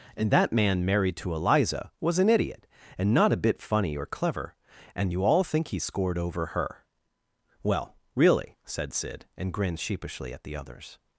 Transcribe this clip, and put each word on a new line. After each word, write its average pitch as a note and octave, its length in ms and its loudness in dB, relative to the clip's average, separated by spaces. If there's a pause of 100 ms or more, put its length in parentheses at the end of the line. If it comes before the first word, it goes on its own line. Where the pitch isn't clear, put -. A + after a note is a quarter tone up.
(140)
And A2 160 0
that E3 220 2
man G2 320 2
married F#2+ 320 2
to F2 160 -4
Eliza F#2+ 640 0
was E3 200 0
an G3 100 4
idiot, - 360 0 (320)
and G2+ 160 2
not F3 200 4
a G#2+ 40 2
bit F2 240 0
funny F#2+ 360 0
or C#2+ 80 -4
clever, - 500 -4 (400)
and F#2+ 160 0
you F2+ 140 0
all D3 180 4
think D#3+ 260 -2
he F2 120 -4
scored F#2 380 -2
over E2+ 280 -2
her.' - 380 -6 (800)
'Well, F#2+ 320 -2 (180)
really,' C#3 500 4
said C#2+ 300 -8
Sid, - 320 -8 (100)
and F2+ 160 -4
grinned F2+ 280 -2
sheepishly D2+ 520 -6
at C2 120 -14
the D2 120 -8
others. - 440 -12 (180)